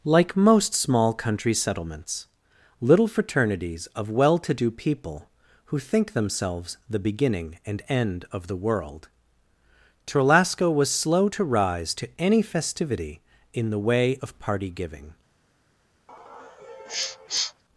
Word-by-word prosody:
Like 165 +4 +4
most 210 +1 +6
small 115 - +3
country 110 0 -2
settlements, 90 -7 -3 0.5
little 160 - +6
fraternities 105 - -1
of 110 -1 -7
well 140 +9 +4
to 160 - -2
do 120 -5 -1
people 110 - -6 0.4
who 150 - -4
think 210 +10 -1
themselves 95 -6 -3
the 110 - -2
beginning 100 - -2
and 105 -1 -6
end 110 -10 -2
of 95 -3 -9
the 100 - -5
world, 90 -7 -4 1.0
Trelasco 165 +5 +4
was 140 -2 +3
slow 165 +8 +3
to 205 0 -2
rise 90 - 0
to 120 - -8
any 205 +6 +4
festivity 140 - -4 0.3
in 115 -3 -3
the 105 - -2
way 125 +4 +2
of - - -13
party 100 -2 -4
giving. 80 -4 -11
115 Hz, 120 wpm, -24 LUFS, 95-150 Hz, 1.0 s, most